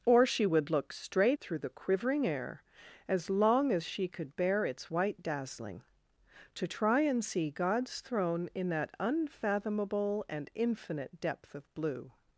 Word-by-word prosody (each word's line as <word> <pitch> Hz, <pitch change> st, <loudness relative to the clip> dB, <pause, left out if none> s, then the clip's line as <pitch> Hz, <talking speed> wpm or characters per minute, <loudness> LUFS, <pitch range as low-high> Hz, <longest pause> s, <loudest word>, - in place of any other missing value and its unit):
Or 245 Hz, +1 st, +9 dB
she 230 Hz, -4 st, +2 dB
would 160 Hz, -5 st, +3 dB
look 150 Hz, -4 st, 0 dB
straight 235 Hz, +10 st, +3 dB
through 165 Hz, -3 st, -5 dB
the -, -, -5 dB
quivering 250 Hz, +9 st, 0 dB
air, -, -, -4 dB, 0.5 s
as 185 Hz, -3 st, 0 dB
long 220 Hz, +6 st, +5 dB
as 170 Hz, -2 st, +1 dB
she 185 Hz, +2 st, -2 dB
could 165 Hz, -6 st, -10 dB
bear 190 Hz, +3 st, +2 dB
its 130 Hz, -, -5 dB
white 180 Hz, +2 st, 0 dB
dazzling, 130 Hz, -, -6 dB, 0.7 s
to 180 Hz, -, -3 dB
try 220 Hz, -, +3 dB
and 260 Hz, -7 st, +2 dB
see 175 Hz, -8 st, -1 dB
God's 205 Hz, -, -1 dB
throne 175 Hz, -8 st, -1 dB
in 185 Hz, -1 st, -2 dB
that 155 Hz, -3 st, -1 dB
unfathomable 210 Hz, -7 st, -1 dB
and 150 Hz, -2 st, -7 dB
infinite 175 Hz, -, -3 dB
depth -, -, -5 dB
of 145 Hz, 0 st, -13 dB
blue. 145 Hz, -5 st, -5 dB
190 Hz, 155 wpm, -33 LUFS, 160-220 Hz, 0.7 s, Or